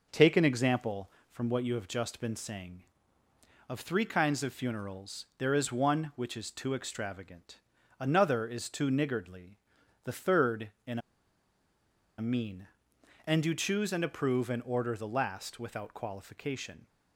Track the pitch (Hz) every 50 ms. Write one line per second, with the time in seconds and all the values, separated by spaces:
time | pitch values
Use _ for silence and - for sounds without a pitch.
0 | _ _ - - 151 165 160 180 165 147 123 117 131 127 123 120 - 113 101 98
1 | 95 - _ _ _ _ _ - 120 117 120 123 123 120 120 117 98 - - 120
2 | 117 - - - 123 117 110 - - - 107 98 90 90 90 90 - _ _ _
3 | _ _ _ _ _ _ _ _ - _ _ _ _ - 127 - - - 165 202
4 | 226 214 - 180 156 147 147 127 143 127 - - 127 123 113 107 101 98 95 95
5 | 98 101 - - - _ _ - 131 135 139 143 139 143 123 120 135 143 147 156
6 | 160 147 - - 123 117 - 117 101 - - - - 135 135 123 - - - -
7 | 107 98 95 92 95 - 87 87 _ - - - _ _ _ _ _ _ _ _
8 | 131 135 151 190 202 160 127 113 110 117 120 113 - - - - 143 139 131 139
9 | 151 139 127 110 90 90 92 92 90 92 101 _ _ _ _ _ _ _ _ _
10 | _ 127 123 - - 185 185 175 135 120 113 110 113 107 _ _ _ 127 120 117
11 | - _ _ _ _ _ _ _ _ _ _ _ _ _ _ _ _ _ _ _
12 | _ _ _ - 110 117 123 123 113 104 95 92 101 - _ _ _ _ _ _
13 | _ _ - - - 156 156 160 151 165 165 135 - - 196 202 208 190 185 175
14 | 170 160 - - 143 135 127 127 123 110 123 120 - 131 123 123 120 120 117 104
15 | 110 107 110 131 131 101 95 95 - - - - 120 113 - 110 104 - _ -
16 | - 107 98 98 - - - - - 147 135 120 - - 85 87 - _ _ _
17 | _ _ _